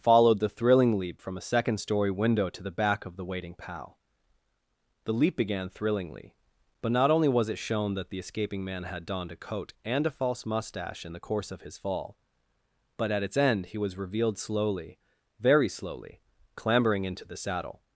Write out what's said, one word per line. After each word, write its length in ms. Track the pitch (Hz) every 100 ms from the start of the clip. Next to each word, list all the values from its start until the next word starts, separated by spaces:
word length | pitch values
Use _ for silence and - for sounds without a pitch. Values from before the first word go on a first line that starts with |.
Followed 380 | - 117 117 107
the 100 | 104
thrilling 480 | - 117 127 123 104
leap 240 | 90 82
from 160 | - 92
a 100 | -
second 300 | 120 117 107
story 320 | - 104 101
window 400 | 92 113 110 92
to 140 | -
the 80 | 92
back 340 | 87 107 101
of 120 | 92 90
the 80 |
waiting 280 | 92 92 87
pal. 460 | - - 85 57 _ _ _ _ _ _ _ _ _ _ _
The 80 | -
leap 240 | 113 160 -
began 320 | 101 98 92
thrillingly, 640 | - 107 104 87 58 - _ _ _ _ _
but 100 | 113
not 200 | 123 139
only 180 | 160 151
was 200 | 120 110
it 100 | 92
shown 340 | - 110 104
that 160 | 95 90
the 80 | 95
escaping 480 | - - 104 98
man 180 | 95 92
had 220 | 90 90
donned 260 | 85 95 85
a 40 |
coat 380 | 87 - 107 - -
and 220 | 107 131 151
a 40 |
false 320 | - 127 120
mustache 640 | 110 110 110 98 87 -
in 80 | 85
the 60 | 82
course 320 | - 107 -
of 100 | 92
his 160 | - -
fall, 400 | 98 90 - - _ _ _ _ _ _ _ -
but 140 | 110
at 100 | 104
its 160 | 98 135
end 300 | 143 107 90
he 100 | 107
was 180 | 101
revealed 440 | 92 92 107 113 98
slowly, 580 | - 104 107 95 82 - _ _ _ _
very 300 | 120 151 113
slowly, 500 | - 92 67 50 - _ _ _
clambering 500 | - 110 120 113 98
into 200 | 95 90
the 120 | - 85
saddle! 440 | 104 90 - - _